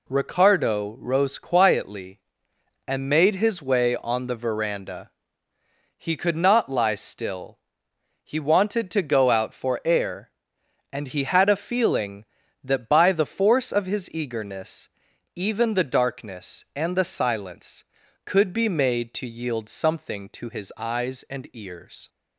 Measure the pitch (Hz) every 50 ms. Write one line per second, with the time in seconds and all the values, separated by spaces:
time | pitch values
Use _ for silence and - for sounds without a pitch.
0 | _ _ 135 139 135 - - - 180 202 202 165 135 117 107 104 104 104 110 131
1 | 117 120 131 139 143 135 - - - - 170 175 190 190 156 120 - - 104 101
2 | 92 92 95 _ _ _ _ _ _ _ _ _ _ _ _ _ _ - 135 135
3 | 135 135 143 156 180 208 196 180 208 226 196 - 143 131 131 123 123 123 123 -
4 | - 117 120 127 127 123 123 110 120 117 110 107 107 104 104 101 98 98 92 90
5 | 98 _ _ _ _ _ _ _ _ _ _ _ _ _ _ _ _ _ _ _
6 | - 170 165 - - 170 156 160 170 185 208 233 233 - 135 127 117 110 107 -
7 | - - - - 117 104 95 92 90 98 110 _ _ _ _ _ _ _ _ _
8 | _ _ _ _ _ - - 156 143 143 160 180 208 208 - 240 214 180 - 208
9 | 170 139 143 135 131 123 117 110 110 - - - - 131 127 - _ 165 170 147
10 | 113 98 90 95 113 _ _ _ _ _ _ _ _ _ _ _ _ _ - 143
11 | 147 131 131 147 135 123 - 180 196 196 202 190 - - 240 247 240 196 143 117
12 | 104 101 101 101 110 _ _ _ _ _ _ _ - 127 135 131 120 _ 147 156
13 | 170 190 180 156 151 - - - 196 208 233 262 - - - 208 185 185 202 208
14 | 175 - - 160 151 127 117 113 107 101 98 95 95 - - - - _ _ _
15 | _ _ _ _ _ _ _ 170 185 208 214 202 240 226 214 185 165 131 143 131
16 | 123 123 - - - 107 92 90 - - - - - _ _ 139 156 175 180 180
17 | 180 - - - 135 123 117 107 98 92 85 - - - - - - _ _ _
18 | _ _ _ _ _ - - 190 208 185 175 226 226 220 180 151 135 127 120 120
19 | 120 117 - - - 120 113 117 120 120 117 113 110 - - - - 156 165 156
20 | - - 107 101 98 95 - - 123 117 - 113 98 - - - 113 113 117 120
21 | 123 131 131 123 - _ 139 135 123 - - 117 104 92 90 85 82 _ - -
22 | - _ _ _ _ _ _